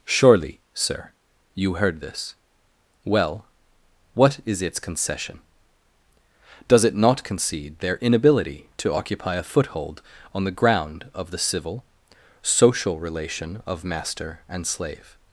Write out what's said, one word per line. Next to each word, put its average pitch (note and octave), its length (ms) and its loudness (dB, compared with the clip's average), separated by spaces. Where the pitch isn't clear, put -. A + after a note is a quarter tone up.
Surely, G2+ 560 6
sir, - 400 -6
you F#2+ 200 0
heard F2 260 0
this. - 360 -12
Well, G2+ 400 0
what C3+ 300 4
is G2 160 -4
its F2 180 -4
concession? - 640 -8
Does A#2 180 8
it A2 100 2
not A2+ 280 4
concede D#2 560 -6
their F#2 180 -2
inability A#2 720 2
to F2+ 140 -2
occupy F2+ 420 -4
a F2+ 80 -4
foothold D#2 580 -2
on F#2+ 120 -2
the F#2+ 60 -2
ground F2+ 540 0
of F2 160 -8
the F2 80 -8
civil, F2 460 -6
social A2 580 2
relation E2 680 -8
of E2+ 180 -6
master E2 640 -8
and F2+ 180 -8
slave - 520 -10